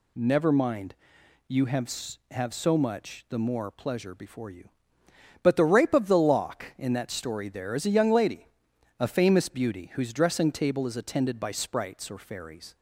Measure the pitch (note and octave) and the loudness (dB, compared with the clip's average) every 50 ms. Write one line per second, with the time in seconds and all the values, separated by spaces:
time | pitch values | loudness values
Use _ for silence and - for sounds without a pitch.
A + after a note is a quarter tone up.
0 | _ _ _ A#2+ A#2 A#2+ C3+ D3+ D#3+ D#3+ C#3+ C#3 C3 B2 A2+ G#2 F#2+ F2+ - _ | _ _ _ -2 0 2 2 2 4 4 2 2 2 0 -4 -8 -10 -14 -14 _
1 | _ _ _ _ _ _ _ _ _ _ C3 C3 C3+ A#2+ C#3 C3+ A#2+ - - - | _ _ _ _ _ _ _ _ _ _ 0 0 0 2 0 -2 -2 -4 -10 -12
2 | - - - _ _ _ - B2+ B2 A#2+ - - - E3+ D#3+ D#3+ C#3 A#2 G#2 F#2+ | -12 -14 -16 _ _ _ -6 -6 -6 -6 -6 -2 0 0 2 2 0 -2 -4 -8
3 | - - - - _ _ B2+ A2+ A2+ A#2+ B2 A#2 G#2+ G2 _ - - C#3+ B2 A2+ | -12 -14 -18 -18 _ _ -4 -4 -2 -2 -2 -4 -6 -8 _ -10 -8 -8 -8 -8
4 | - G2 F2+ G2 G2+ - - A#2+ A2+ G#2 F2+ F2+ - - _ _ _ _ _ _ | -10 -14 -14 _ -18 -18 -14 -14 -14 -14 -14 -18 -20 -20 _ _ _ _ _ _
5 | _ _ _ _ - - _ _ _ F3+ E3+ - E3 D3+ F#3 A3+ D#4+ D#4+ - C#4+ | _ _ _ _ -20 -20 _ _ _ 4 4 6 4 6 6 6 6 6 2 2
6 | G#3 F3+ G3 F3 D#3+ D3+ C#3 A2+ F2+ - - _ - - _ - C3+ B2+ B2 B2 | 4 4 4 6 6 6 4 2 0 -4 -10 _ -18 -18 _ -6 -2 -2 -2 -2
7 | A#2+ - - - - C3 A2 G#2 G2+ G#2 G2 G2 F#2 G2 A2+ C#3+ - G3+ G3+ G#3+ | -2 -6 -8 -8 -6 -6 -6 -6 -6 -8 -8 -8 -8 -6 -6 -4 -2 2 2 4
8 | A3 A3 A3 A#3 A3+ E3 G2 - - _ _ _ _ _ _ _ _ _ _ _ | 4 4 4 4 2 2 -2 -6 -14 _ _ _ _ _ _ _ _ _ _ _
9 | B2+ A#2+ - F#3 F3+ F#3+ F#3+ F3+ - - - B2+ B2+ A#2+ G#2 F#2 E2+ - - - | -4 0 2 4 6 6 6 4 4 0 -4 -2 -2 -2 -2 -6 -12 -10 -6 -6
10 | B2+ A2+ A2+ C3 E3 E3+ - - E3+ D3+ - - D#3 C#3+ C3+ C3+ C3 B2 A2 A#2+ | -6 -4 0 0 0 2 2 0 0 0 0 0 -2 -2 -2 -2 -6 -6 -6 -8
11 | G#2+ - - C#3+ C3 C3 A#2+ A2+ A#2+ G#2+ G2+ - - - - B2 G#2 F#2 - _ | -10 -4 -2 -2 -2 -2 -2 -4 -8 -8 -6 -8 -8 -2 -2 -2 -2 -4 -10 _
12 | - - G#2 F#2 - _ G#2+ F#2 E2+ D#2+ D#2 F2 - - _ _ | -14 -14 -14 -16 -14 _ -12 -12 -12 -14 -16 -18 -20 -20 _ _